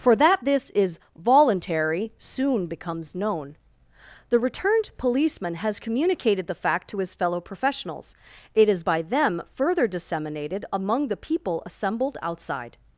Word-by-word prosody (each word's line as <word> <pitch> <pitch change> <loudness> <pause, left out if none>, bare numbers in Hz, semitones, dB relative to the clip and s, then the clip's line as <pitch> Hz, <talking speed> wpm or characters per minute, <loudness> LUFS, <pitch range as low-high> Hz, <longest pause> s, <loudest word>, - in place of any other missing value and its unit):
For 245 -2 +7
that 320 - +6
this 275 +1 +1
is 190 -5 +1 0.2
voluntary 190 - +4
soon 260 -9 -1
becomes 165 -1 -7
known. 170 -8 -4 0.7
The 240 - +5
returned 400 - +1
policeman 250 - 0
has 210 +3 -2
communicated 230 - +1
the 185 - -4
fact 175 - -1
to 205 - -6
his 190 -1 -2
fellow 175 -1 -1
professionals, 270 +10 -3 0.4
it 220 -1 +7
is 180 -5 +1
by 165 -2 +2
them 180 - +1
further 280 -3 +2
disseminated 160 0 -4
among 220 +9 0
the - - -2
people 200 - -3
assembled 225 +9 -2
outside. 165 -8 -5
205 Hz, 140 wpm, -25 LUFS, 170-260 Hz, 0.7 s, For